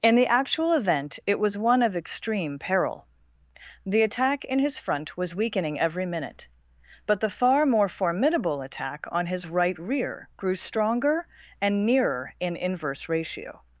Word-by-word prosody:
In 230 0 +7
the 250 +1 +7
actual 275 +7 +3
event 170 - 0
it 200 - +3
was 205 -1 +2
one 240 +3 +4
of 220 -5 +1
extreme 175 -2 -2
peril. 185 +6 -1 0.8
The 210 +3 +3
attack 260 +6 +1
in 260 - -1
his 285 +1 +2
front 150 +2 -4
was 180 -1 -3
weakening 190 -9 -1
every 180 +3 0
minute, 165 -5 -7 0.6
but 210 -2 +2
the 220 - 0
far 260 +8 +3
more 220 -6 +4
formidable 185 - 0
attack 135 +2 -7
on 175 0 -1
his 180 0 -3
right 175 +2 0
rear 250 - -4
grew 185 -1 -1
stronger 240 - 0 0.3
and 200 0 +2
nearer 240 - +1
in 175 -1 -2
inverse 165 -6 -4
ratio. 165 -1 -4
200 Hz, 155 wpm, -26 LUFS, 170-245 Hz, 0.8 s, In